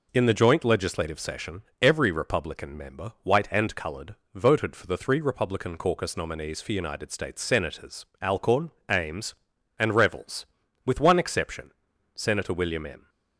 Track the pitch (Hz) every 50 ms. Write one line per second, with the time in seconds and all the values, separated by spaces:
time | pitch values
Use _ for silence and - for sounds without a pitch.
0 | _ _ - 127 123 120 107 - 113 117 143 165 - 117 113 104 92 87 - -
1 | 85 76 78 - - - 69 67 - - 80 98 _ _ _ _ - 135 156 156
2 | 143 101 82 80 73 _ - 85 73 78 76 - - 71 71 73 73 - - -
3 | 85 117 - _ _ 92 95 104 104 - - 104 110 104 - - - 85 71 67
4 | 71 - - _ _ _ _ 98 92 123 151 143 - - - - - - 90 -
5 | - - 131 156 151 139 - - 110 92 95 92 - 90 82 - - 95 80 -
6 | 90 85 - 90 82 82 80 78 78 78 78 - - - 107 95 85 78 71 76
7 | 76 - - - - 67 - - - - 127 113 87 76 - - - - - -
8 | - _ _ _ - 95 98 95 - 113 117 139 170 156 _ _ _ - 101 92
9 | 82 78 80 98 - - - _ _ _ _ _ _ _ _ _ 110 110 104 113
10 | 107 92 - - - - - - - _ _ _ _ _ _ _ _ 127 127 -
11 | 135 170 180 180 - - - - 78 - - - - 69 _ _ _ _ _ _
12 | _ _ _ - - 113 107 101 92 - 92 85 90 85 82 80 76 71 - -
13 | _ _ _ _ _ _ _